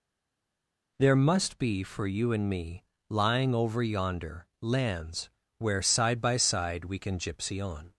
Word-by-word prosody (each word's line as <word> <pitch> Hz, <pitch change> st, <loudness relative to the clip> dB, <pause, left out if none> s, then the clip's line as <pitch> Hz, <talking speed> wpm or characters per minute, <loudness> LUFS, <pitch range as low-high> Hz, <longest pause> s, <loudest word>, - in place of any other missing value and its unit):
There 135 Hz, 0 st, +6 dB
must 170 Hz, +8 st, +3 dB
be 105 Hz, -8 st, -1 dB
for 100 Hz, +2 st, -6 dB
you 110 Hz, +5 st, -1 dB
and 105 Hz, -3 st, 0 dB
me, 90 Hz, 0 st, -6 dB, 0.2 s
lying 115 Hz, +5 st, +2 dB
over 115 Hz, +1 st, 0 dB
Yonder, 90 Hz, -5 st, -4 dB
lands, 95 Hz, -9 st, -2 dB, 0.3 s
where 100 Hz, -4 st, -1 dB
side 115 Hz, +3 st, +4 dB
by 120 Hz, +1 st, +2 dB
side 85 Hz, -6 st, +2 dB
we 95 Hz, +1 st, -6 dB
can 100 Hz, -5 st, -5 dB
gypsy 95 Hz, +3 st, -5 dB
on. 85 Hz, -3 st, -9 dB
105 Hz, 145 wpm, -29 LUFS, 90-120 Hz, 0.3 s, There